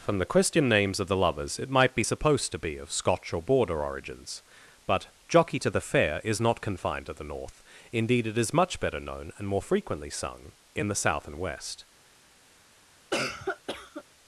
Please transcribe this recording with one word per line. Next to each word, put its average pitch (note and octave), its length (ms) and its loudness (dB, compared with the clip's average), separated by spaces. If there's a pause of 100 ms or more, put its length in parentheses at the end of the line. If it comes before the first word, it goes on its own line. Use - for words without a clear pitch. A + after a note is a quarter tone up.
From G2+ 160 -2
the F2+ 80 2
christian E3+ 420 4
names G2+ 320 4
of F#2 100 -2
the G2 60 4
lovers, D2+ 440 2
it C3 100 -6
might C3 240 6
be A2+ 100 0
supposed C3 520 0
to F#2 40 -6
be D#2 200 -6
of C#2 120 -12
Scotch - 440 0
or E2+ 100 -2
Border F#2 400 2
origins; C2+ 600 -8 (440)
but F#2+ 220 0 (180)
Jockey D#3+ 320 4
to A#2+ 100 -2
the G2+ 120 0
Fair F2 420 0
is G#2+ 160 -2
not A#2 220 2
confined E2+ 460 -4
to E2 60 -10
the D#2 120 -12
North; C#2 360 -10 (300)
indeed A#2 340 2
it A2 120 -2
is A#2 160 2
much F3 260 2
better D2+ 220 -2
known, C#2+ 360 -10
and G2+ 120 -6
more G2 120 0
frequently F#2 480 -4
sung, B1+ 440 -10 (200)
in - 140 -2
the G2+ 80 -2
South E2 320 0
and D2+ 100 -12
West. D#2+ 480 -8 (2500)